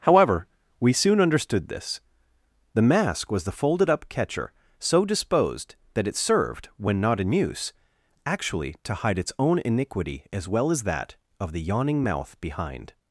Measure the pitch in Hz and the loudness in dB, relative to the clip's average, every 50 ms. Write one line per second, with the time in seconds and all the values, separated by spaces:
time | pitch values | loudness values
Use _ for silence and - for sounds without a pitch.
0 | - 165 175 190 190 127 95 87 - _ _ _ _ _ _ _ 123 123 127 - | 6 8 8 8 8 6 4 0 -2 _ _ _ _ _ _ _ 2 2 2 4
1 | - 196 214 208 185 170 156 147 - - 117 98 78 - - 101 - - - - | 4 4 4 6 4 4 4 0 0 0 -2 -2 -2 -4 -12 -10 -10 -10 -12 -12
2 | _ _ _ _ _ _ _ _ _ _ _ _ _ _ _ 110 113 120 160 214 | _ _ _ _ _ _ _ _ _ _ _ _ _ _ _ 4 4 6 4 4
3 | 208 113 80 - - - 107 95 80 98 - - - 143 165 180 190 180 156 - | 2 0 -2 -4 -6 -4 -4 -2 -2 -4 -4 -2 0 0 2 2 2 2 2 -2
4 | - - - - 113 - - - 60 - _ _ _ _ _ _ - - 165 175 | -4 -10 -6 -6 -4 -4 -4 -8 -8 -10 _ _ _ _ _ _ -2 2 2 2
5 | 208 196 214 - - _ 185 156 107 71 58 - - _ - _ _ _ _ 110 | 2 2 -2 -4 -2 _ 0 2 2 0 -2 -8 -12 _ -18 _ _ _ _ -2
6 | 98 101 - - - - 226 196 - - - - - - _ - 104 104 101 95 | -2 -2 -4 -4 0 0 2 2 0 -2 -6 -12 -16 -20 _ -4 -2 0 0 2
7 | 101 113 120 98 95 92 131 196 - 85 - - - - _ _ _ _ _ _ | 2 2 2 2 0 0 2 0 0 -2 -4 -8 -10 -12 _ _ _ _ _ _
8 | _ _ _ _ _ 143 185 - - - - 85 73 67 - _ _ - 107 - | _ _ _ _ _ -6 -6 -4 -6 -6 -4 -4 -6 -6 -8 _ _ -8 -6 -2
9 | - 113 98 90 87 - - - 131 156 175 175 - 120 113 123 139 _ - 98 | -2 -2 0 0 -4 -6 -4 0 0 2 2 0 0 0 0 0 -2 _ -4 -6
10 | 85 73 71 71 _ _ - 101 85 92 101 113 131 160 170 143 113 101 82 69 | -4 -4 -6 -10 _ _ -8 -8 -4 -2 -2 0 0 0 0 -2 -2 -4 -4 -4
11 | 53 - - _ _ _ _ _ 98 80 80 85 80 85 101 117 135 147 151 147 | -6 -10 -14 _ _ _ _ _ -8 -6 -6 -6 -4 -2 -2 0 0 0 0 0
12 | 131 110 82 69 71 - - _ - 82 - - 85 73 65 60 55 - _ _ | 0 0 -2 -4 -6 -10 -14 _ -10 -10 -6 -6 -8 -8 -8 -12 -16 -18 _ _
13 | _ _ | _ _